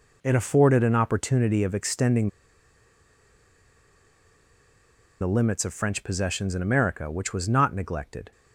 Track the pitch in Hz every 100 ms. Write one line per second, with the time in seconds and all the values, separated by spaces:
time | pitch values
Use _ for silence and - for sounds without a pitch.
0 | _ _ 131 127 - 143 143 127 117 117
1 | 113 107 - 131 113 104 98 101 - -
2 | 123 120 107 _ _ _ _ _ _ _
3 | _ _ _ _ _ _ _ _ _ _
4 | _ _ _ _ _ _ _ _ _ _
5 | _ _ 90 110 113 98 95 - 107 101
6 | - 92 95 - 98 90 92 131 107 -
7 | 76 82 98 98 90 127 139 98 85 82
8 | 71 - - _ _